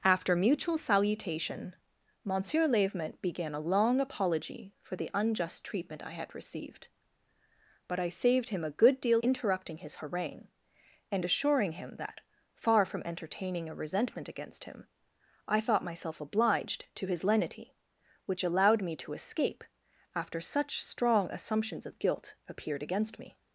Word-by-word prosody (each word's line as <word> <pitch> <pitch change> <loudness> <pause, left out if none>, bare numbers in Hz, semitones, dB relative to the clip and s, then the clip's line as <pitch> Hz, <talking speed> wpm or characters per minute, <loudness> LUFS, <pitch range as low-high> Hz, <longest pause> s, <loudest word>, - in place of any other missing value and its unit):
After 185 -1 +4
mutual 290 - +3
salutation, 200 - +1 0.5
Monsieur 200 +12 +2
Lavement 195 - 0
began 170 -4 -4
a 145 - -4
long 205 - +3
apology 195 - -3
for - - -8
the - - -6
unjust 205 -5 +1
treatment - - -7
I - - -9
had - - -9
received; - - -5 1.0
but 180 0 -3
I 175 -1 -1
saved 245 +6 +3
him 190 -6 -3
a 155 -2 -5
good 255 - +7
deal 235 -2 +3
interrupting 200 -9 0
his 150 -3 -1
harangue, 175 +4 -6 0.6
and 195 -3 -1
assuring 215 - +3
him 175 - -11
that, - - -9 0.3
far 220 -4 +4
from 195 -1 -6
entertaining 170 +1 -6
a 160 - -9
resentment 195 +10 -2
against - - -8
him, - - -15 0.6
I 215 0 +2
thought 220 -3 +1
myself 165 -2 -4
obliged 210 +9 0
to 190 - -4
his 180 -3 -2
lenity, 215 +3 0 0.5
which 185 -1 -1
allowed 195 +5 +4
me 170 -4 -3
to 130 - -6
escape, - - +1 0.5
after 165 - -4
such 285 +10 +3
strong 225 -6 +4
assumptions 220 0 0
of - - -12
guilt - - -2
appeared 145 -2 -6
against 205 +8 0
me. - - -16
190 Hz, 150 wpm, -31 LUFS, 175-225 Hz, 1.0 s, good